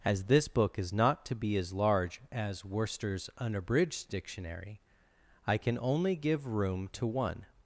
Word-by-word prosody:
As 100 -4 +1
this 145 +9 +6
book 110 -2 +2
is 90 -2 -3
not 115 +8 +4
to 130 - -3
be 105 -2 -1
as 95 -1 -3
large 100 -1 +2
as 105 -5 -5
Worcester's 100 -2 -3
Unabridged 120 - 0
Dictionary, 95 +2 -9 0.6
I 105 - +3
can 120 +2 -1
only 160 +10 +2
give 150 -3 0
room 95 -4 -1
to 125 - -3
one. 125 +2 -2
105 Hz, 155 wpm, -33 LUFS, 95-125 Hz, 0.6 s, this